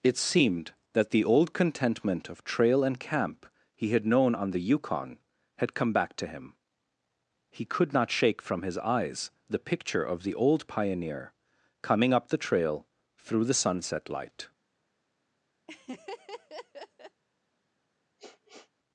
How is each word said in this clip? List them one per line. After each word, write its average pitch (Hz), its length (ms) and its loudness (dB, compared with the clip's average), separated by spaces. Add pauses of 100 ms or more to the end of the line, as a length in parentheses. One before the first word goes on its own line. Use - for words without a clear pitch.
It 127 140 2
seemed 98 540 2 (220)
that 107 180 2
the 110 120 4
old 143 300 4
contentment 113 720 0
of - 160 -14
trail 123 400 2
and 131 160 -2
camp 123 460 -4 (300)
he 110 140 -2
had 110 140 2
known 120 300 4
on 98 160 0
the 90 100 -2
Yukon 87 600 -2 (380)
had - 180 -4
come 117 180 0
back 95 220 2
to 92 120 -6
him. 71 280 -16 (960)
He - 140 -8
could 151 280 0
not 123 160 2
shake - 320 2
from 92 220 -4
his 92 160 -4
eyes 98 500 -2 (180)
the 107 120 -2
picture - 440 -2
of 87 200 -4
the 95 100 -4
old 147 320 2
pioneer 87 680 -4 (500)
coming 120 320 4
up - 140 0
the - 80 0
trail 80 500 0 (280)
through 110 300 0
the 127 160 0
sunset - 480 -2
light. 69 380 -10 (4000)